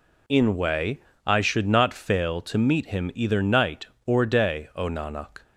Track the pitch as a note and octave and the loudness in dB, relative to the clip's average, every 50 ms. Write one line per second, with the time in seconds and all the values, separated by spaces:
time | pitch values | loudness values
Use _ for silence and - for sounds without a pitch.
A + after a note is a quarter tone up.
0 | _ _ _ _ _ _ C#3 C#3 B2 A2 G2 F2+ F2+ D#2+ D#2 D#2 E2 G2+ C#3 - | _ _ _ _ _ _ 2 4 4 4 2 0 0 0 0 -2 -2 -4 -6 -8
1 | _ _ _ _ _ - G#2 G#2 G2+ - - A2+ G2+ G2 G#2+ A#2 B2 A2 - - | _ _ _ _ _ 0 0 2 0 0 -2 -2 0 2 4 4 2 2 -2 -12
2 | - - G#2+ F2+ F2 E2+ E2 F2 - - - G#2+ A2+ C3 D#3 D#3+ - - G#2 F#2 | -4 -2 -2 0 0 -2 -4 -6 -8 -2 -2 0 2 2 0 0 -2 -4 -4 -4
3 | F2+ F2 - - A#2 G#2 G#2+ G2+ G2 G2 A2+ C3 A#2+ E2+ D#2 - - _ _ _ | -4 -4 -4 -4 -2 0 0 0 2 2 2 2 2 0 -4 -12 -16 _ _ _
4 | _ - A#2+ B2 B2 A2 A#2+ A#2 A2 F#2 D#2 D2+ D#2 - _ - F#2 F2 E2 D#2 | _ 0 0 0 2 2 2 2 2 2 -2 -4 -8 -10 _ -6 -4 -4 -4 -4
5 | D2+ D2+ D2 D2 D2 - _ - _ _ _ | -6 -8 -8 -10 -12 -12 _ -20 _ _ _